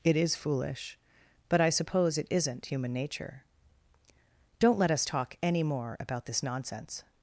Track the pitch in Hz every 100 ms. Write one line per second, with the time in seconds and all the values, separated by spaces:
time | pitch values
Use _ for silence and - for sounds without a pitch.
0 | 165 156 165 - 151 135 143 139 - -
1 | _ _ _ _ _ 170 160 - 165 190
2 | 170 151 - 180 151 123 - 135 127 123
3 | 143 - - 135 _ _ _ _ _ _
4 | _ _ _ _ _ _ 233 214 175 151
5 | - 143 127 - 175 170 156 135 117 113
6 | - 123 - 117 135 127 123 113 151 -
7 | - _